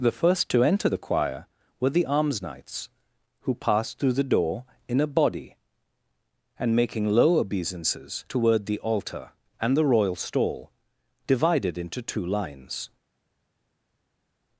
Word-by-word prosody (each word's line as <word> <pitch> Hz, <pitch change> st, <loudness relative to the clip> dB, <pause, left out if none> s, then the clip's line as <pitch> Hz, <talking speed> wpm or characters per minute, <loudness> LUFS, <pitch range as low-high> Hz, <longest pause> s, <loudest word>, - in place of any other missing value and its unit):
The 120 Hz, -1 st, +4 dB
first 175 Hz, +6 st, +2 dB
to 120 Hz, -1 st, +5 dB
enter 195 Hz, +9 st, +3 dB
the -, -, +1 dB
choir -, -, -2 dB, 0.3 s
were 130 Hz, -, +3 dB
the 170 Hz, +5 st, +2 dB
alms 145 Hz, -5 st, +1 dB
knights, 90 Hz, -, -9 dB, 0.5 s
who -, -, -1 dB
passed 110 Hz, +1 st, 0 dB
through 135 Hz, -3 st, +2 dB
the 135 Hz, +1 st, -1 dB
door 85 Hz, +8 st, +1 dB, 0.2 s
in 130 Hz, +3 st, +1 dB
a 150 Hz, -, +2 dB
body, 145 Hz, -, 0 dB, 1.0 s
and 115 Hz, -2 st, 0 dB
making 115 Hz, -2 st, +1 dB
low 155 Hz, +10 st, +5 dB
obeisances 90 Hz, -4 st, -2 dB
toward 115 Hz, -4 st, +2 dB
the 105 Hz, 0 st, -2 dB
altar 110 Hz, -2 st, -4 dB, 0.3 s
and 125 Hz, +5 st, +2 dB
the 155 Hz, -, +4 dB
royal 110 Hz, -9 st, +3 dB
stall, 65 Hz, -6 st, -2 dB, 0.6 s
divided 135 Hz, -, +2 dB
into 85 Hz, +7 st, -6 dB
two 110 Hz, -5 st, -4 dB
lines. 85 Hz, -9 st, -5 dB
115 Hz, 135 wpm, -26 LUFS, 100-135 Hz, 1.0 s, to